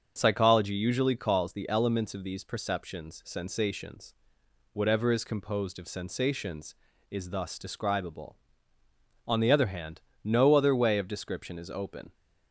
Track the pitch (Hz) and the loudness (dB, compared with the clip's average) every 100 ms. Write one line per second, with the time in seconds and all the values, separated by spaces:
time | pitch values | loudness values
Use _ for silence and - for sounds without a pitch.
0 | _ - 113 104 113 113 101 101 113 123 | _ 0 0 4 6 6 4 0 0 2
1 | 131 120 - 98 90 - 90 110 117 117 | 0 0 2 2 0 -6 -2 2 2 2
2 | 107 104 95 95 - - - 90 - 90 | -2 -6 -6 -8 -6 -8 -4 -4 -4 -10
3 | 78 - - 92 92 - 104 - - - | -10 -14 -10 -8 -6 -2 -2 -4 -12 -14
4 | - _ _ _ _ _ _ 101 104 110 | -20 _ _ _ _ _ _ -2 2 2
5 | 120 117 - 107 - 101 98 - 87 92 | 2 0 0 -6 -4 -4 -4 -8 -12 -10
6 | 87 - 131 135 98 78 - - _ _ | -8 -2 -2 -2 -6 -8 -12 -20 _ _
7 | _ 101 90 95 87 - 92 - 104 101 | _ -8 -6 -6 -6 -10 -12 -4 0 0
8 | 90 78 76 - _ _ _ _ _ _ | -2 -10 -14 -18 _ _ _ _ _ _
9 | _ _ - 113 113 143 113 95 80 82 | _ _ -2 2 6 6 4 -2 -10 -12
10 | _ _ 107 117 139 147 139 131 117 104 | _ _ 0 6 8 8 6 4 4 2
11 | 95 104 - 92 - 85 85 - 98 78 | -2 -8 -6 -8 -6 -10 -6 -6 -8 -10
12 | - _ _ _ _ | -14 _ _ _ _